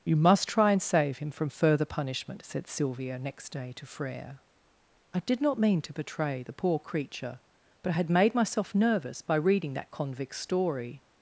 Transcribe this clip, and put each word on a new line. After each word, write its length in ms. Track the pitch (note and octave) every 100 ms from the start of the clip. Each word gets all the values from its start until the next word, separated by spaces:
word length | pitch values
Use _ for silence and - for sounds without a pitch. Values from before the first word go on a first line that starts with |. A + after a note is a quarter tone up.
"You 120 | -
must 340 | D#3+ E3 G3 -
try 220 | - G#3
and 100 | G3
save 380 | - E3+ D3 B2+
him 100 | D3+
from 200 | - D3+
further 360 | - D#3+ D3
punishment," 580 | D3+ - C3+ C3 - -
said 220 | - C#3+
Sylvia 540 | - - C#3+ B2+ C3 B2+
next 300 | C3+ - -
day 220 | D3 B2+
to 120 | B2
Frere. 560 | C#3 - C#3 B2+ B2+ C3+ _ _ _ _ _ _ _
"I 60 | F3+
did 220 | - B3
not 180 | D4 B3
mean 240 | G#3+ F3+
to 100 | -
betray 480 | D3+ D3 - D3+ C3
the 120 | B2
poor 260 | - F#3 D#3
creature, 600 | - D#3+ C3+ - B2 A#2+ _ _ _ _
but 80 | F#3
I 40 |
had 180 | E3 D#3+
made 260 | F3 G#3+ A#3+
myself 400 | A3 - F#3+ G3+
nervous 460 | A#3 G#3+ C3 -
by 140 | - D#3
reading 380 | E3+ G3+ D3+
that 160 | C3 -
convict's 480 | - C#3 B2+ C#3 -
story." 640 | - F#3 F#3 C3+ A#2+ C3 _ _